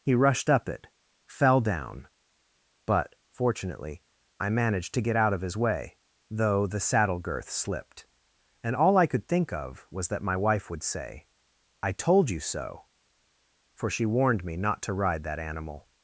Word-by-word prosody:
He 130 - +3
rushed 135 +1 +4
up - - +4
it, - - -8 0.4
fell 130 -1 +5
down, 90 - -4 0.8
but, - - +1
fortunately, 95 - -3 0.4
I 100 - -1
managed 110 -5 0
to 125 - +2
get 115 0 0
out 110 -2 +4
of 95 - -3
his 95 0 -5
way, 115 0 -1 0.3
though 105 -2 +2
the 105 +1 -4
saddle 100 -2 +3
girth 90 - -6
slipped. - - -5 0.6
And 115 +2 -1
all 165 +8 +6
I 180 - +8
could 125 -8 -3
think 175 -2 0
of 65 -1 -8
was 90 -1 -3
that - - -5
my 95 -2 0
wife 105 +1 +1
would 85 -3 -8
say: - - -5 0.6
'I 95 - +1
told 175 - +4
you 85 -4 -3
so!' - - -6 0.9
for - - -4
she 115 - 0
warned 115 -3 +2
me 85 -2 -7
not 105 +4 -1
to 100 - -3
ride 90 -5 0
that 75 0 -5
animal. 80 -2 -9
105 Hz, 170 wpm, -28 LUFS, 90-120 Hz, 0.9 s, I